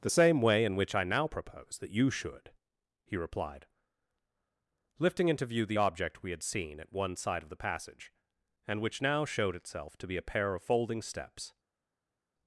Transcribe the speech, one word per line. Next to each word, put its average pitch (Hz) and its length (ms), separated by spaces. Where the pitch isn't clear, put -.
"The - 80
same 165 340
way 113 240
in 98 120
which 98 180
I 98 80
now 117 240
propose - 540
that - 100
you 123 220
should," - 420
he - 140
replied, 80 500
lifting 170 280
into 147 180
view 117 200
the 104 140
object 92 460
we 92 100
had 80 100
seen 78 380
at - 120
one 95 220
side 85 300
of 78 60
the 87 60
passage, - 560
and 107 160
which 110 200
now 147 220
showed 101 320
itself 78 420
to - 80
be 90 100
a - 140
pair 101 240
of 87 80
folding 117 380
steps. - 540